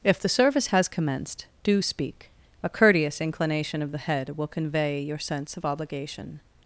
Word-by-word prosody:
If 195 -3 +4
the 200 - -1
service 270 +4 +4
has 185 -3 +4
commenced, 150 -8 -4 0.2
do 200 -2 +3
speak; - - -4 0.3
a - - -1
courteous 160 -10 +5
inclination 155 -1 -2
of 145 -1 -5
the 150 - -6
head 145 0 -3
will 150 0 -3
convey 150 -3 -2
your 150 +1 -6
sense 150 +2 -6
of 170 - -5
obligation. 145 - -6
155 Hz, 170 wpm, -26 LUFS, 145-180 Hz, 0.3 s, courteous